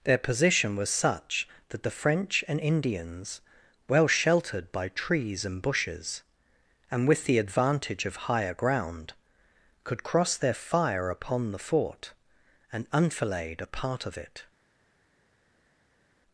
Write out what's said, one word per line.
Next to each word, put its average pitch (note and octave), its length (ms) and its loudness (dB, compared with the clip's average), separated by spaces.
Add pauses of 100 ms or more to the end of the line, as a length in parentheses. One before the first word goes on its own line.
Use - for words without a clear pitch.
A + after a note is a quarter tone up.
Their B2+ 140 6
position B2 580 2
was G2+ 140 -2
such - 580 0 (220)
that - 140 -10
the - 140 -4
French E3+ 500 0
and D3+ 120 -2
Indians, A2 840 -2 (480)
well D3+ 180 6
sheltered D#3+ 640 2
by F#2 180 -4
trees G#2+ 560 -2
and F#2 160 -4
bushes, F2 600 -4 (680)
and B2+ 180 0
with D3+ 180 4
the B2 140 4
advantage B2 680 0
of - 260 -6
higher G2+ 240 0
ground, F2 580 -2 (680)
could - 220 -6
cross - 320 2
their B2 180 2
fire G#2 540 0
upon A#2+ 420 -2
the F2+ 140 -8
fort - 480 -2 (580)
and A2+ 220 -6
enfilade G2 680 0
a - 60 -8
part - 400 -6
of F2 100 -8
it. - 280 -14 (1900)